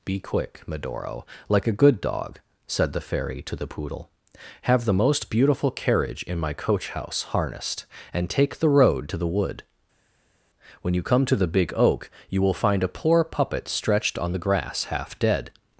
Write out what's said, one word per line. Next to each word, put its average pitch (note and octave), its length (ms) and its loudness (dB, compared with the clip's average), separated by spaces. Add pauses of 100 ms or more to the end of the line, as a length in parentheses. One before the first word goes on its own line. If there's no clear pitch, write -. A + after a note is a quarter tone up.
"Be G2 160 -4
quick, - 460 -6
Medoro, A#1 600 -8 (200)
like G2+ 200 4
a G2+ 120 0
good C#3+ 220 6
dog!" G1+ 380 -6 (260)
said D2+ 280 0
the D#2+ 80 -4
Fairy C2+ 420 -4
to - 120 -8
the - 120 -8
Poodle. D2 420 -8 (540)
"Have B2 220 2
the G#2 100 2
most A#2+ 340 0
beautiful C3+ 400 2
carriage D#2 540 -2
in F2 160 -4
my D2+ 140 -2
coach - 360 -2
house - 400 -8
harnessed, - 560 -4 (260)
and F2+ 160 -2
take - 300 0
the D#3+ 120 2
road F#2 400 4
to - 80 -4
the E2+ 100 -2
wood. F2 340 -2 (1200)
When F2+ 140 0
you F2 80 0
come B2+ 220 4
to B2 120 2
the F#2+ 120 2
Big F2+ 260 2
Oak D#2 340 2 (200)
you F#2+ 120 0
will F#2+ 120 4
find G2 320 2
a - 120 -6
poor E3 280 2
puppet - 420 -4
stretched - 500 -2
on F2 180 -2
the F2 60 -2
grass G2 460 -2
half - 340 -8
dead. F#2+ 320 0 (280)